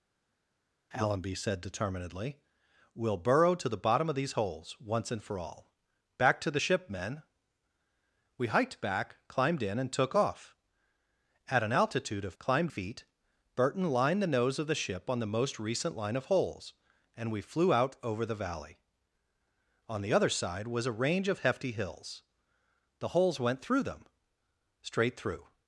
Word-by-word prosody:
Allenby 100 -3 -1
said 95 -1 -2
determinedly, 100 - -5 0.5
"We'll 110 -4 -1
burrow 165 +8 +6
to 155 -7 -3
the 110 - -4
bottom 115 - +3
of 155 - -1
these 135 0 -2
holes, - - -3
once 115 +2 -3
and 120 -4 -4
for 105 -2 -6
all. 85 - -11 0.5
Back - - +6
to 165 - 0
the 145 -2 0
ship, 185 +4 +2
men!" 145 +4 -6 1.2
We - - -1
hiked - - +2
back, - - -2
climbed 165 +6 +2
in 100 +3 -2
and 130 -1 -2
took 130 +5 +1
off. 205 - +1 0.9
At - - +3
an - - -2
altitude 160 - +2
of 95 -1 -7
climbed 160 +3 +2
feet, 105 - -8 0.5
Burton 165 +8 +2
lined 135 +10 +3
the 165 -9 +2
nose 125 +2 +2
of 160 -1 -2
the 155 - +3
ship 100 -4 -3
on 125 - 0
the 115 - -2
most 115 +6 -1
recent 115 +10 -2
line 105 +3 -3
of 130 0 -4
holes - - 0 0.4
and 115 -1 -5
we 105 - -3
flew 170 - +2
out 130 +3 +3
over 115 -1 -2
the 115 0 -3
valley. 85 -8 -8 1.1
On 110 -3 -5
the 100 - -3
other - - +6
side 105 +6 -2
was 120 0 -2
a 130 - 0
range 155 - +1
of 195 -3 0
hefty 130 0 +1
hills. - - -7 0.8
The - - -3
holes 175 -4 +3
went 120 +2 +1
through 260 - +2
them. - - -9 0.8
Straight - - 0
through. - - -7
125 Hz, 170 wpm, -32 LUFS, 105-155 Hz, 1.2 s, burrow